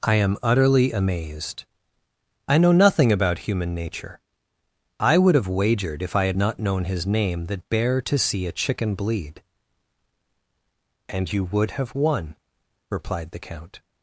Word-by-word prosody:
I 110 - +3
am 100 -1 +2
utterly 130 +1 +4
amazed! 85 -6 -4 0.8
I 140 - +4
know 175 +2 +6
nothing 175 - +6
about 95 -4 0
human 90 -4 -3
nature. 85 -1 -9 0.8
I 160 +6 +5
would 185 -3 +5
have 125 -9 +2
wagered, 95 -4 -1
if 90 +1 -6
I 100 -1 +3
had 95 0 -1
not 100 +3 -1
known 95 -4 -2
his 90 -1 -4
name, 95 -5 -1
that 100 -3 -7
bear 120 +4 +1
to 140 +3 -1
see 95 -7 0
a 85 - -5
chicken 115 -6 -2
bleed."" 100 -6 -5 1.7
And 95 +2 -4
you 100 -1 0
would 105 +4 -1
have 135 -1 -6
won," 140 - -1 0.5
replied 85 0 -6
the 85 - -11
count. 85 0 -14
100 Hz, 155 wpm, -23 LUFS, 90-120 Hz, 1.7 s, know